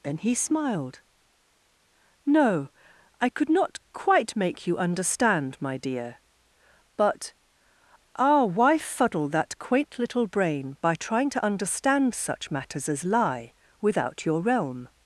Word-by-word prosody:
Then 145 +2 -5
he 225 +9 0
smiled. 240 - -1 1.2
"No, 240 - +4 0.5
I 245 - +2
could 300 +4 -2
not 340 +1 +2
quite 390 - +2
make 185 -4 -2
you 175 -2 0
understand, 180 - +1
my 135 -2 -4
dear. 125 -3 -7 0.8
But, - - 0 0.8
ah, 275 +1 +5
why 240 - +5
fuddle 230 - -1
that 160 +1 -2
quaint 265 +1 -1
little 240 0 -1
brain 150 -9 -2
by 165 0 +2
trying 235 - -1
to 245 -5 -2
understand 225 +6 +1
such - - -4
matters 140 +1 -6
as 150 +2 -3
lie 180 - 0 0.3
without 210 0 -1
your 160 0 0
realm? 140 - -1
205 Hz, 130 wpm, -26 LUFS, 150-250 Hz, 1.2 s, ah